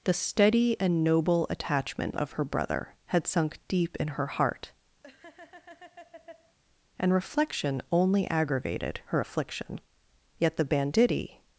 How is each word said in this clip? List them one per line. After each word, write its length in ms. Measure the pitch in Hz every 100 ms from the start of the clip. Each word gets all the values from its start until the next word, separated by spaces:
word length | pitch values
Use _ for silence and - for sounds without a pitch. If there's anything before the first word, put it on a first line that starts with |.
The 100 | -
steady 600 | 175 - - 208 233 240 226
and 240 | 190 170
noble 420 | 160 160 165 170 -
attachment 680 | - - 143 - - 87 -
of 160 | 147
her 120 | -
brother 500 | 147 - - 67 - - -
had 200 | 175 -
sunk 320 | 180 151 - _
deep 300 | 180 170 -
in 180 | 156
her 140 | 139 143
heart, 420 | - 135 - - _ _ _ 277 - 339 330 330 359 349 330 359 - 330 330 - 320 _ _ _ _ _ -
and 160 | 180
reflection 720 | 185 - - 208 - 143 135 -
only 400 | 175 185 196 -
aggravated 720 | 160 151 135 139 87 69 - -
her 140 | 156
affliction. 600 | - - 139 - - - _ _ _ _ _ _
Yet 200 | 165 -
the 80 |
banditti 760 | 143 143 139 175 240 139 - - _